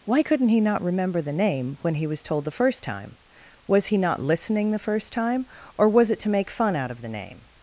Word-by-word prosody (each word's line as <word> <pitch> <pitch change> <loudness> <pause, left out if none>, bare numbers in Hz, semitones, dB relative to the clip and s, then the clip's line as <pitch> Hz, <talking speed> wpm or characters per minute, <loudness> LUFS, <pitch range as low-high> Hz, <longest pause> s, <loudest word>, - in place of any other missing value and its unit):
Why 255 +9 +3
couldn't 300 -6 +2
he 225 0 +4
not 210 -1 +1
remember 180 0 -2
the 145 -2 -7
name 140 -8 -2
when 170 -2 -2
he 155 +1 -3
was 155 -1 -3
told 150 -2 -3
the 155 - -5
first 255 - +2
time? - - -8 0.5
Was 200 0 +4
he 210 - +1
not 180 -3 0
listening 210 - +1
the 215 - -1
first 210 +1 -2
time 245 +2 -1 0.3
or 210 - +5
was 235 +1 +5
it - - -1
to 215 - +2
make 200 -2 0
fun 215 -7 -1
out 130 -3 -4
of 120 -1 -12
the 115 - -11
name? 105 -4 -11
200 Hz, 245 wpm, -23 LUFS, 155-220 Hz, 0.5 s, or